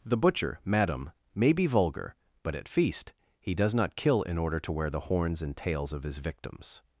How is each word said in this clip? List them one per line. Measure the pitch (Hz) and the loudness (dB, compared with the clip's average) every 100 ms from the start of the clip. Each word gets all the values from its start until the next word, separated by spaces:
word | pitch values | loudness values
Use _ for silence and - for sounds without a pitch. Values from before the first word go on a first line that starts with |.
The | 110 117 | 0 4
butcher, | 170 - 78 - | 4 2 -4 -4
madam, | 92 107 95 67 69 _ _ | 0 2 2 0 -8 _ _
may | 98 123 | 2 2
be | 165 175 | 4 4
vulgar, | 120 87 67 50 - _ _ | 4 4 0 -10 -14 _ _
but | 82 | -6
at | 76 - | -6 -2
feast | - 147 - - _ _ _ | 2 2 0 -12 _ _ _
he | - | -4
does | 90 107 | 2 2
not | 117 92 | 2 0
kill | - 151 117 | 0 2 2
in | - 85 | 2 0
order | 82 78 | 0 -2
to | - | -2
wear | 78 78 | -2 -2
the | 73 | -4
horns | - 90 85 82 | 0 0 0 -2
and | 76 | -4
tails | 71 92 76 71 | -4 -4 -2 -4
of | 73 | -6
his | 73 69 | -6 -6
victims. | 76 - - - - - _ _ | -6 -8 -14 -14 -16 -16 _ _